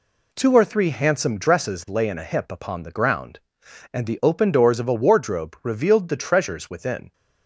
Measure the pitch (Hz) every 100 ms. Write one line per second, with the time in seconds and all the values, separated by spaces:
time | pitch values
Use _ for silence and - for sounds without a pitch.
0 | _ _ _ - 262 254 202 214 180 127
1 | 147 151 139 104 151 170 - 90 - 104
2 | 110 85 82 156 - - - 87 80 107
3 | 123 85 64 - _ _ - - - 123
4 | 113 113 143 170 208 135 120 117 120 117
5 | 139 220 131 87 80 - 120 110 170 220
6 | 175 143 - 185 165 82 - 87 131 120
7 | - _ _ _